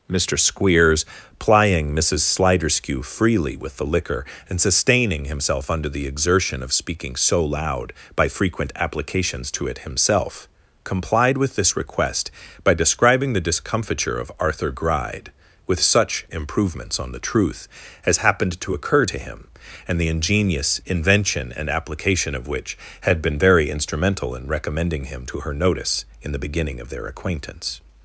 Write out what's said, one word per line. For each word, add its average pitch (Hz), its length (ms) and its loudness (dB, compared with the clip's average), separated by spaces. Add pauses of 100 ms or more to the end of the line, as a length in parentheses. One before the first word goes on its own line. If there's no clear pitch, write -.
Mister - 280 0
Squeers, 82 680 4 (340)
plying 95 540 4
Missus 85 300 0
Sliderskew 82 800 2
freely 107 500 0
with - 220 -10
the 71 80 -4
liquor, 73 400 -2 (240)
and 92 100 -4
sustaining 101 680 2
himself 71 460 -2
under 78 180 0
the 71 180 -4
exertion 73 540 2
of 65 120 -4
speaking 73 420 -4
so 85 300 2
loud 73 480 -4 (220)
by 76 120 4
frequent 78 480 -2
applications 76 760 -4
to - 160 -4
it 62 120 -6
himself, - 720 -2 (340)
complied 117 540 2
with 135 180 0
this - 220 0
request - 540 -2 (320)
by 98 100 4
describing 123 600 2
the 98 80 2
discomfiture 80 760 -4
of 62 200 -8
Arthur 80 320 -2
Gride, 65 600 -4 (360)
with 90 140 2
such - 480 2
improvements 78 680 -2
on 64 120 -6
the 62 80 -10
truth - 480 0 (380)
as 90 120 2
happened 101 420 0
to - 140 -4
occur 127 320 2
to 95 160 -4
him, - 300 -12 (400)
and 87 100 0
the 82 80 2
ingenious 80 800 0
invention 85 720 0
and 76 120 -4
application 78 680 -2
of 64 120 -8
which 71 320 -6 (220)
had 87 200 2
been 76 160 0
very 85 320 6
instrumental 82 640 -2
in 64 140 -10
recommending 76 600 -2
him 65 200 -10
to 71 140 -8
her 71 160 -6
notice - 500 0 (160)
in 76 120 -6
the 67 60 -4
beginning 71 400 -4
of 58 100 -12
their 60 180 -8
acquaintance. - 720 -8 (220)